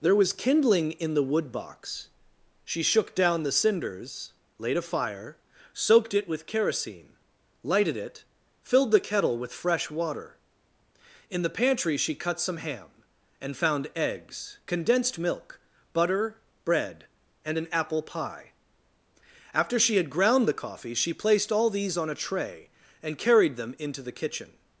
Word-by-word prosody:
There 195 - +5
was 200 -3 +4
kindling 230 - +3
in 160 -1 -4
the 145 -2 +3
wood 145 0 -1
box. 125 - -9 0.6
She 165 - -3
shook 220 +5 +3
down 170 -3 +3
the 140 - -1
cinders, 180 - -1 0.2
laid - - -2
a - - +1
fire, - - -5 0.4
soaked 225 -1 +5
it 205 -1 +2
with 160 -1 -5
kerosene, 110 - -2 0.5
lighted 195 - +2
it, - - -9 0.4
filled 260 -2 +4
the 215 - +8
kettle 200 - 0
with 125 +1 -7
fresh 170 +2 -1
water. 445 - -5 0.9
In 180 -3 -3
the 165 - 0
pantry 235 - +2
she 155 +2 0
cut 175 +3 -3
some 175 0 -1
ham, 145 -11 -9 0.3
and 140 0 -7
found 150 0 0
eggs, 410 0 -4
condensed 240 +6 +1
milk, 175 +1 -4 0.3
butter, 195 +6 0 0.2
bread, - - -1 0.4
and 155 +1 -1
an 160 - -6
apple 160 -1 0
pie. - - -8 1.0
After 240 - +2
she 230 -2 +6
had 175 -6 +2
ground 215 - +4
the - - +4
coffee 120 -1 -9
she 165 +9 +2
placed 210 +2 +2
all 220 +2 +4
these 200 -3 -2
on 160 -2 -2
a 150 - -4
tray - - -5 0.3
and 155 -1 -6
carried 225 - +6
them 120 +1 -7
into 145 -3 -6
the 125 -1 -9
kitchen. - - -6
175 Hz, 155 wpm, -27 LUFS, 155-215 Hz, 1.0 s, the